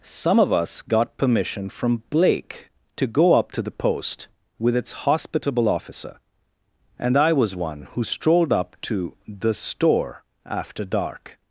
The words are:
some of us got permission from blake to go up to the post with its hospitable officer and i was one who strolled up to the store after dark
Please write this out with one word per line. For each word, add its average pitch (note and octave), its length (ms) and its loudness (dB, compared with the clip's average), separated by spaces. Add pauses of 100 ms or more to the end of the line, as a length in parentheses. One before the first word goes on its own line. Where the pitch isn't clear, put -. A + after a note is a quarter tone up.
some - 380 0
of D#3 120 4
us E2+ 300 0
got A2 360 0
permission G#2+ 520 0
from A#2+ 400 -2
blake D3+ 640 0 (240)
to C#3 100 0
go D3 280 4
up A#2 180 2
to - 100 -4
the G2+ 80 -6
post - 580 -4 (300)
with A#2 180 0
its A#2+ 160 -2
hospitable C#3 800 0
officer - 500 -6 (760)
and B2 180 0
i D#3 180 4
was A2+ 220 2
one D#2 360 -6
who B2 120 -4
strolled E3 480 2
up F#2+ 300 0
to F#2 340 -4 (120)
the G#2+ 260 -2
store F#2+ 720 0 (200)
after - 420 -8
dark F#2 520 -6 (140)